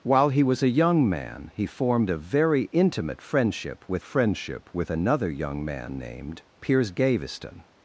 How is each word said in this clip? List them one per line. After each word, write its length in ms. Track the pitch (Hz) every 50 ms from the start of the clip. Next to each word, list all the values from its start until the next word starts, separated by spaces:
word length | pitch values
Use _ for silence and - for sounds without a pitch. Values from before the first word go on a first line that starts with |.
| _
While 260 | 117 135 135 143 147
he 120 | 131 143
was 220 | 143 127 131 - 135
a 160 | 127 120 143
young 280 | 165 170 175 160 135
man 440 | 104 87 73 64 57 58 67 73 80 -
he 140 | - 104
formed 420 | - - - 139 123 120 120 113 92
a 80 | 87
very 460 | 80 78 87 110 143 160 165 156 135 107 -
intimate 500 | - 165 185 180 - - 85 76 64 -
friendship 640 | - - - 139 120 107 - - - 73 62 - -
with 160 | - 92 87
friendship 680 | - - - 139 120 110 90 - - - 67 58 _ -
with 160 | - 87 85 -
another 400 | 85 80 87 110 147 143 113 87
young 360 | 73 69 76 71 71 73 76
man 340 | 76 73 65 60 62 69 65
named 440 | 62 58 58 65 67 76 82 - - _ _ _
Piers 320 | - - 135 131 120 101
Gaveston. 720 | 87 - 131 135 127 95 69 64 - - - - 95 92 - _ _ _